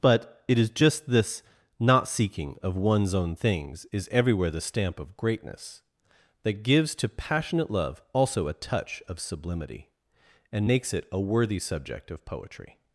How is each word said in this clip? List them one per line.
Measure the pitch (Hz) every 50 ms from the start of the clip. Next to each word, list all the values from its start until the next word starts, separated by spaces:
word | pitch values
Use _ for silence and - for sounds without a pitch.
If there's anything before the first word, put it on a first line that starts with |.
But | - 131 117 117 - - - _ _
it | - 127
is | 117 113 110
just | - - 156 156 - - - -
this | 120 117 104 - - - _ _ _ _ _ _ _ _
not | 117 127 131 127 -
seeking | - - - 110 95 - - 76 71 - -
of | - 95 90
one's | 92 95 107 107 104 101 95 92
own | 95 90 85
things | 82 - - 113 98 80 71 67 - - - -
is | - 101 87 -
everywhere | - 123 120 127 110 95 90 82
the | 76 80
stamp | - - - 113 101 90 82 -
of | 73 73 92
greatness, | - - 113 113 - - - - - - - - - _ _ _ _ _ _ _ _ _ _ _ _
that | _ 110 101 101
gives | 107 120 135 156 160 151 -
to | - - 113
passionate | _ - - - 151 156 160 - - 165 160 -
love | 107 95 80 67 - - _ _
also | - 131 135 - - 107 80
a | 73
touch | 80 _ - - 127 107 - - - - -
of | - 92 -
sublimity, | - - 90 78 76 87 87 85 76 62 57 - - _ _ _ _ _ _ _ _ _ _ _ _ _
and | - 104 104
makes | 110 123 127 - - -
it | 85 - _
a | - 95
worthy | 98 98 110 117 117 107 104 90
subject | - - 92 76 67 - 58 - _ -
of | - 76 _
poetry. | - - 65 50 - - - 50 - _ _ _ _